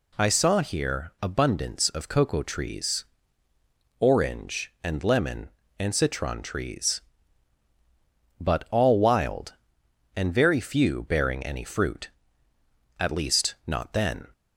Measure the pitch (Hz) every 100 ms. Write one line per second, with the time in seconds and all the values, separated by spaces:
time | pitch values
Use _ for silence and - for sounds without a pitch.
0 | _ - 107 - 165 202 151 85 67 67
1 | 78 _ 98 98 143 87 64 - - 80
2 | - 143 139 78 69 - 64 107 - -
3 | - _ _ _ _ _ _ _ _ _
4 | 120 127 67 58 50 - - _ 85 76
5 | 98 127 76 58 55 _ _ _ 101 -
6 | 151 - 67 58 - 69 62 - - -
7 | _ _ _ _ _ _ _ _ _ _
8 | _ _ _ _ 90 82 - 113 127 107
9 | 110 120 - 98 80 _ _ _ _ _
10 | _ - 92 92 160 147 - 143 117 62
11 | 58 80 67 65 - 65 - - 82 -
12 | - _ _ _ _ _ _ _ _ -
13 | 87 82 69 - - - - 65 60 -
14 | 98 52 - _ _